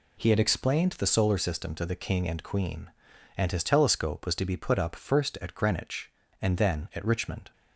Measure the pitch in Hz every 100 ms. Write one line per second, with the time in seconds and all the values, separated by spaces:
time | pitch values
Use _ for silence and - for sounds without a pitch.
0 | _ - 117 107 107 - 131 147 180 -
1 | - - 107 98 - 85 85 80 87 90
2 | - 92 90 82 - 101 90 78 82 _
3 | _ - - - 92 87 - 143 143 -
4 | 78 78 - - 95 92 - 117 82 -
5 | - 147 139 - - - 107 95 - -
6 | - _ _ _ 95 92 101 78 78 -
7 | 107 117 - 110 - _ _